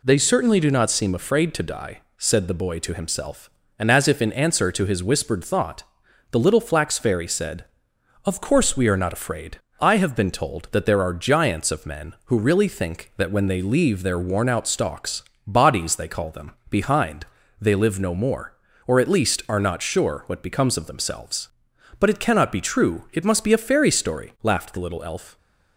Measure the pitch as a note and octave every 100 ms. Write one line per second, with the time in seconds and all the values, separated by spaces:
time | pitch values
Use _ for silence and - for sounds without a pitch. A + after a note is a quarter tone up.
0 | B2+ C#3 - B3 B3 G3+ D3+ C3+ A2 -
1 | G2+ F2+ - C#3+ E3+ - D#2+ D2+ - -
2 | _ _ - A2+ F2+ F2 F#2 E2 - E2
3 | E2 - D2 - - _ _ _ A2 C3
4 | C#3+ C3+ A2 A#2+ D#3+ - F#2 - G2 F#2
5 | F2+ C#3+ - G2+ - F#3 E2 - - _
6 | _ _ _ B2 D3 A3+ - D#3+ D3+ -
7 | A2+ F2+ E2+ - D#2 E2 - _ _ _
8 | _ _ - - - - - - A#2 F#2+
9 | F2+ - - E2 D#2+ - _ _ E3 G#3
10 | F3+ A#2 G2 - C#2 D#2+ - G#2 - G2+
11 | F#2 F2 A#2+ D3+ D3 D#2+ - D#2 D#2 D2
12 | D#2 - _ A#2+ A2+ F3 G#3 - E2+ E2
13 | - - F2 G2+ G2 F#2 F#2+ C#3 D#3+ F#2+
14 | F#2 F2 F2+ G2 B2 A#2 - - G2+ D2
15 | - - _ _ - G#2+ D3 A2 E2 -
16 | E2 - D#2+ - D2+ - - G#2 G2 D3
17 | F2+ D2+ - _ _ _ G#2+ G2 A2 F#2+
18 | F#2+ F2 B2+ - - _ _ _ - B2+
19 | B2 F#3+ A#2 - - G#2 G2+ E2+ - F#3+
20 | A#2+ C#2+ - F#2 F#2 - C3 E2+ D#2+ C2+
21 | - A1 - - - _ _ _ _ -
22 | G#3+ G#3 - A3 C3+ G2 - - C#3+ E2
23 | - D#3 F#3 G#3+ G#3 A3 - C#4 B3 -
24 | G2+ D#2+ - _ A2 G2 - F#2+ F2 E2+
25 | E2 D#2+ - _ _ _ _